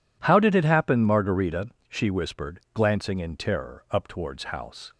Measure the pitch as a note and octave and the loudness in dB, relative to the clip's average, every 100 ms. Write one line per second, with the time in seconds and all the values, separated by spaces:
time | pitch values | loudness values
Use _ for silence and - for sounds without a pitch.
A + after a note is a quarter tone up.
0 | _ _ - F#3+ G#3+ F#3+ D3+ D#3+ - B2 | _ _ 4 4 6 4 4 2 2 2
1 | G#2+ G#2+ G2+ F#2+ F#2 E2 G#2+ _ _ - | 4 4 2 0 0 -2 -8 _ _ -4
2 | A2 F#2 D#2+ - D2 F2+ _ - G#2+ G#2 | -2 0 -4 -6 -10 -12 _ 0 2 2
3 | - F#2+ E2 D#2+ - F2+ B1 C2 _ G2+ | -2 -6 -6 -6 -4 -4 -4 -16 _ -4
4 | - - D2+ C2+ - C#2 A1+ - - | -4 -10 -8 -8 -10 -10 -10 -16 -20